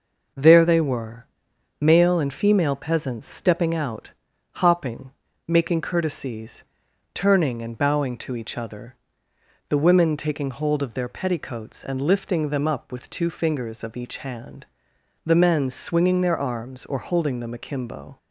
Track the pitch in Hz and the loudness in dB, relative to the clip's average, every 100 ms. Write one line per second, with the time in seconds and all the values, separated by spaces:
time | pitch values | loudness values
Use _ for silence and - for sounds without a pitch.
0 | _ _ _ - 147 170 165 165 147 123 | _ _ _ 6 8 10 8 2 2 -2
1 | 113 113 - _ _ _ _ _ 151 165 | -4 -14 -20 _ _ _ _ _ 4 6
2 | 175 180 139 - 202 208 151 139 - 165 | 6 2 0 0 2 4 2 -2 -2 -2
3 | 135 120 - - - 165 165 165 139 110 | -2 -6 -8 -2 0 2 0 -2 -4 -6
4 | - _ _ _ _ - 175 170 127 127 | -12 _ _ _ _ 2 2 2 -2 -10
5 | 127 _ _ _ - 170 165 165 - 175 | -14 _ _ _ 0 0 2 -4 0 -2
6 | 160 - 135 110 110 - _ _ _ _ | -2 -6 -8 -8 -12 -16 _ _ _ _
7 | _ - 196 190 151 117 117 113 143 147 | _ -2 2 4 2 -2 -8 -2 0 0
8 | 135 120 - 120 113 - 113 107 117 _ | -2 -6 -6 -6 -6 -8 -8 -10 -14 _
9 | _ _ _ _ _ _ _ 147 160 180 | _ _ _ _ _ _ _ 2 4 4
10 | 165 151 151 147 139 127 151 147 131 131 | 4 0 -4 -4 -6 -2 -2 0 -2 -4
11 | 123 - 185 175 - 117 110 - - 131 | -6 -4 -4 -4 -4 -10 -10 -12 -8 -4
12 | 143 202 - 170 151 143 151 139 _ 123 | 0 0 0 -2 0 -2 -2 -2 _ -12
13 | - - 170 - 160 143 117 113 113 123 | -10 -4 -4 0 -2 -2 -6 -8 -10 -8
14 | 123 - 139 120 131 135 - _ _ _ | -10 -8 -8 -10 -12 -16 -20 _ _ _
15 | _ _ - 165 175 160 131 - - 170 | _ _ 2 4 4 2 0 -4 -2 2
16 | 180 180 180 170 135 120 120 127 - 135 | 2 2 0 0 -2 -4 -8 -14 -6 -8
17 | - 175 151 123 117 117 - 135 120 71 | -2 -2 0 -4 -6 -8 -6 -6 -6 -10
18 | 73 - _ | -12 -18 _